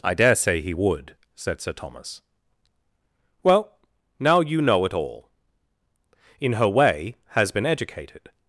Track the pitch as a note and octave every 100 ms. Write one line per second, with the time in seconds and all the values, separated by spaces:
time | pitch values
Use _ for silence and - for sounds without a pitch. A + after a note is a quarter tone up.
0 | - A2 A#2+ A2 - E2 E2+ E2 G2 D2+
1 | C2+ _ _ - - D#2+ - - C#2 B1
2 | - - _ _ _ _ _ _ _ _
3 | _ _ _ _ F#3 G3 G#3+ _ _ _
4 | _ _ C#3+ F3 D#3 D#3+ C#3+ F#2+ F#2 F#2
5 | C#2 A#1 _ _ _ _ _ _ _ _
6 | _ _ _ _ C3+ A2+ A2 G#2+ C#3 D2+
7 | F#2+ - _ - G2+ G#2 C3+ D#3 A2+ -
8 | C#2+ - - _